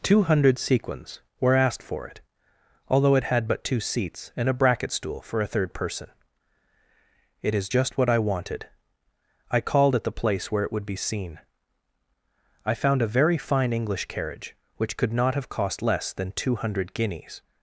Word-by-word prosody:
Two 205 +1 +6
hundred 145 -6 +5
sequins 130 -3 -2 0.2
were 130 +1 +5
asked 130 -3 +3
for - - -7
it, - - -19 0.7
although 140 +1 +5
it 135 - +4
had 120 -3 +1
but - - -1
two 130 - 0
seats 105 -4 -4
and 120 +2 0
a - - +3
bracket 125 -1 +3
stool - - -4
for 110 - -3
a 105 - -1
third 95 -4 -2
person. - - -5 1.3
It 105 - 0
is 100 -2 -1
just 130 +3 +1
what 130 -2 +3
I 120 -1 +5
wanted. 100 -5 -3 0.8
I - - +4
called 140 -2 +4
at 120 - 0
the 115 - -2
place 105 -5 -2
where 105 -1 +1
it - - -3
would 105 -1 -4
be 100 -1 -5
seen. 95 -5 -4 1.3
I 110 +2 +1
found 140 +1 +2
a - - +2
very 145 +10 +4
fine 135 -4 0
English 110 -5 -2
carriage - - -7 0.2
which 110 0 -2
could 125 -3 0
not 125 +3 +1
have 140 -2 -4
cost 100 -5 -3
less - - 0
than 95 0 -5
two 125 +3 0
hundred 100 -4 -3
guineas. 115 -3 -4
120 Hz, 185 wpm, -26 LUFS, 105-130 Hz, 1.3 s, Two